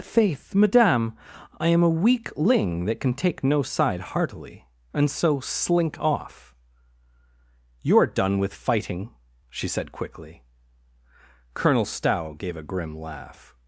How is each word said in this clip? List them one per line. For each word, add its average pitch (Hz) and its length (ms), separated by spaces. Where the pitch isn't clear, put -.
Faith, - 540
madame, 196 600
I 165 80
am 170 160
a 170 60
weak 202 460
ling 120 500
that 107 140
can 127 140
take - 300
no 143 180
side 131 400
heartily, 95 640
and 147 160
so 151 300
slink 170 600
off." - 560
"You 170 180
are 165 80
done 98 320
with 98 140
fighting?" 104 580
she - 180
said - 240
quickly. - 520
Colonel 127 300
Stow 85 540
gave 90 160
a 80 80
grim 80 340
laugh. - 580